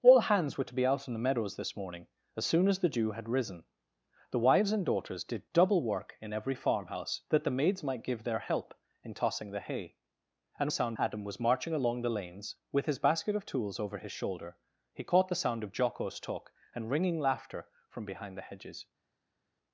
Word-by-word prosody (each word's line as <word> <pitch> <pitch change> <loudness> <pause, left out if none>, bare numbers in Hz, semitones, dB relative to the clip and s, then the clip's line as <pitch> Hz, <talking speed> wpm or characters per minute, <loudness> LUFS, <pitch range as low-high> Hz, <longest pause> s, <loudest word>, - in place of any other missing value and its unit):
All - - +12
hands 185 -9 +2
were 135 - +1
to 125 - -15
be 125 0 +2
out 135 +1 +2
in 125 - -4
the 115 - -4
meadows 120 -4 0
this - - -4
morning 90 -3 -7 0.3
as - - -3
soon 175 +4 +5
as 195 -1 +3
the 180 -3 +3
dew 115 -5 0
had 115 +1 -8
risen; 110 -10 -1 0.7
the - - +1
wives 135 - +6
and 215 -3 +1
daughters - - -1
did - - -7
double 180 0 +6
work 105 -4 -3
in 110 -1 -8
every 135 +5 -2
farmhouse, - - -1
that 155 - +4
the - - 0
maids 170 +8 +2
might 130 -4 -2
give 120 -3 -3
their 115 -1 -1
help - - -3 0.3
in - - -9
tossing 105 -2 -2
the 100 - -3
hay; 105 - -7 0.6
and 145 +1 0
sound 120 -5 0
Adam 105 -1 -1
was 100 +2 -7
marching 130 +7 +2
along 120 -3 +1
the 120 - 0
lanes, 100 -1 -5 0.2
with 140 +2 +1
his 145 -4 +1
basket 165 +9 +2
of 205 - -2
tools 105 -7 -3
over 105 -2 -4
his - - -9
shoulder, 85 -2 -5 0.3
he - - -8
caught 185 +1 +5
the 180 - -1
sound 115 -9 0
of 105 -2 -7
jocose 125 -3 -1
talk - - -7 0.2
and 115 -1 -5
ringing 165 +3 +1
laughter 135 -2 -1 0.2
from - - -9
behind 100 -1 -9
the 95 - -10
hedges. - - -12
125 Hz, 210 wpm, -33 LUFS, 105-155 Hz, 0.7 s, All